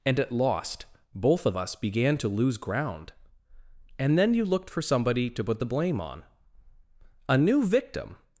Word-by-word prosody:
And 135 Hz, 0 st, +2 dB
at 135 Hz, -, -1 dB
lost 130 Hz, +2 st, -1 dB, 0.3 s
both 160 Hz, -, +2 dB
of 95 Hz, -, +1 dB
us 90 Hz, 0 st, -4 dB
began 115 Hz, +9 st, 0 dB
to 120 Hz, -, -2 dB
lose 115 Hz, +4 st, 0 dB
ground. -, -, -5 dB, 0.9 s
And 140 Hz, +4 st, +3 dB
then 205 Hz, +6 st, +5 dB
you 230 Hz, -1 st, +2 dB
looked 185 Hz, -1 st, -1 dB
for 170 Hz, -, -4 dB
somebody 125 Hz, -5 st, +1 dB
to 120 Hz, -, -5 dB
put 115 Hz, -2 st, -3 dB
the 130 Hz, -, -2 dB
blame 150 Hz, +7 st, -1 dB
on. 75 Hz, -6 st, -10 dB, 1.0 s
A 135 Hz, -, +4 dB
new 220 Hz, -, +4 dB
victim! 245 Hz, +7 st, -1 dB
130 Hz, 170 wpm, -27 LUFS, 115-170 Hz, 1.0 s, then